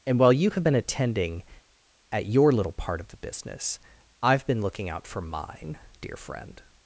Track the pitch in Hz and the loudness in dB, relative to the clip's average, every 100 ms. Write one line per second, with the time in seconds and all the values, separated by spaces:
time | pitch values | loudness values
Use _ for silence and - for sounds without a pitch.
0 | - 123 127 131 202 202 160 131 - - | 0 6 6 6 4 2 2 2 0 -2
1 | 123 107 85 85 - - _ _ _ _ | 0 0 -2 -6 -12 -20 _ _ _ _
2 | _ 107 98 123 147 120 90 - - 85 | _ -6 2 4 6 4 0 -4 -6 -6
3 | - - - - - - - - - - | -8 -12 -12 -12 -14 -10 -10 -10 -16 -20
4 | _ _ 123 135 - 117 101 - 95 82 | _ _ 0 2 0 -2 -2 -4 -8 -8
5 | - - 82 78 78 - 78 - - - | -10 -10 -8 -8 -10 -12 -12 -12 -16 -16
6 | - - - - - - _ _ | -14 -14 -12 -14 -14 -20 _ _